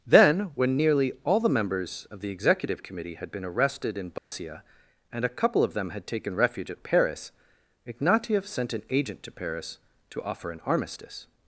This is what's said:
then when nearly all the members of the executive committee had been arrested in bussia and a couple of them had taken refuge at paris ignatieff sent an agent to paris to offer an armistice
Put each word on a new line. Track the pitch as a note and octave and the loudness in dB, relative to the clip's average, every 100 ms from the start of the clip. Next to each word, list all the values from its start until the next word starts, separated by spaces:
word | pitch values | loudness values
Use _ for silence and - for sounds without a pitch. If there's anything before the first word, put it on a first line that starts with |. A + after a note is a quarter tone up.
then | - F3 F3 F3 G3+ | 8 8 10 4 -2
when | C3 B2+ C3 | 0 2 4
nearly | D#3 D3 C3+ - | 4 4 2 -2
all | C#3+ G#3 | 0 2
the | A3 | 4
members | B2 G2+ F#2 F2+ - - | 2 2 -2 -4 -10 -14
of | G2+ | -8
the | G2+ | -8
executive | F#2 A2+ F#3 - F#2 | 0 2 2 0 -6
committee | - F#2 E2+ | -6 -8 -8
had | E2 F2 | -8 -10
been | G2+ | -8
arrested | F#2 F#2 C3+ - A#2+ G2 | -6 0 0 0 -4 -4
in | F2+ | -8
bussia | - _ - E2 E2 _ _ _ _ _ | -10 _ -10 -10 -12 _ _ _ _ _
and | A#2+ | -4
a | A#2+ | -4
couple | - A#3 G#3+ | 0 0 2
of | A2 | 2
them | F#2 F#2+ | 0 -6
had | G2+ - | -8 -6
taken | A2+ G2+ | -6 -4
refuge | F#2 A#2 - F2+ | 0 0 0 -8
at | F2 | -10
paris | - F3 F2+ D2+ - _ _ _ _ _ B2 | 0 2 2 -2 -14 _ _ _ _ _ -14
ignatieff | A#2 D3+ A3+ A3+ G#3 | -2 2 2 2 -2
sent | F#3+ - B2 | -2 -6 -4
an | A2 - | -6 -2
agent | C3+ B2 F2 | -2 -2 -8
to | - | -14
paris | - F2 E2 - - _ _ _ | -8 -6 -6 -8 -16 _ _ _
to | - | -8
offer | G2+ G2 F2 | -6 -8 -8
an | E2 | -8
armistice | - C#3+ E2 - - - - _ | -2 -2 -2 -10 -14 -16 -18 _